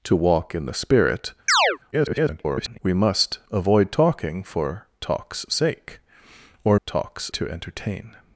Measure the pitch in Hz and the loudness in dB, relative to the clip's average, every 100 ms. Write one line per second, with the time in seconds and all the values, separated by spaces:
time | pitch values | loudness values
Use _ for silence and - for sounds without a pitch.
0 | - 90 87 82 - 85 65 - - 127 | 2 2 4 2 0 -6 -6 -8 2 4
1 | 71 - - - - - 605 226 _ 151 | 4 0 -6 -10 -2 0 0 -2 _ -2
2 | 151 - 156 - 76 67 - - 95 90 | 0 0 -2 -2 -4 -4 -6 -4 0 2
3 | 107 92 - - _ 104 90 107 98 - | 2 2 -4 -6 _ -2 4 4 4 4
4 | 165 - 80 87 101 85 71 92 _ _ | 2 2 -6 -6 -6 -4 -4 -6 _ _
5 | - - - - - - 160 - - - | -4 -4 -4 -12 -6 -2 -2 -2 -14 -20
6 | _ _ _ - - _ 107 104 - - | _ _ _ -20 -20 _ 2 2 2 -4
7 | - - - - - 85 - - 110 95 | -4 -10 -10 -6 -6 -6 -10 -8 -6 -6
8 | 113 - _ | -12 -20 _